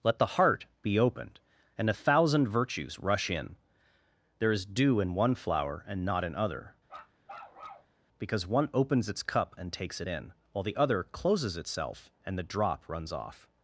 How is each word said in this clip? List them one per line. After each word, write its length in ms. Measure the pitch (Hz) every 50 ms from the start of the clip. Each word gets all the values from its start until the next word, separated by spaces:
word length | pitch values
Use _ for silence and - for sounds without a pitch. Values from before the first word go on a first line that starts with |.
| -
Let 160 | 113 113 -
the 180 | - - -
heart 280 | - 190 160 - - - _ _ _
be 160 | - 107 101
opened 420 | 104 120 123 - 120 117 104 - - _ _ _ _ _ _ _
and 120 | - 110 110
a 40 |
thousand 560 | 104 - - 151 143 156 170 156 147 151 135 107
virtues 500 | 101 117 127 - - - 71 64 - -
rush 300 | - 95 101 101 - -
in. 260 | 90 76 62 - - _ _ _ _ _ _ _ _ _ _ _ _ _ _ _ _ _
There 140 | 113 110
is 140 | 107 101 92
dew 340 | 98 98 120 139 143 123 104
in 140 | 95 90 90
one 200 | 92 110 123 127
flower 500 | - - 90 82 78 73 71 73 82 -
and 180 | 101 101 92 90
not 200 | 95 95 90 90
in 100 | 85 71
other, 400 | 92 110 98 73 58 - - - _ _ _ - - - _ _ _ _ - - - - - - - - - - - _ _ _ _ _ _ _ _
because 280 | 117 95 113 104 85
one 220 | 90 110 135 151 143
opens 360 | - 127 135 135 143 123 107 104
its 140 | 98 -
cup 320 | - - - 120 - - -
and 140 | - 87 90
takes 300 | - - 95 87 - -
it 80 | 90
in, 260 | 92 87 71 - 71 - _ _ _ _
while 100 | 101 92
the 140 | 104 98
other 260 | - 147 135 117 92 87
closes 540 | _ - - - 175 214 190 143 101 82
itself 540 | 82 76 - - - 78 62 - - - _ _ _ _
and 120 | 95 95
the 60 | 90 90
drop 440 | - - 101 107 95 73 - -
runs 240 | - 80 82 80 73
off. 360 | 82 67 53 50 - - - _ _ _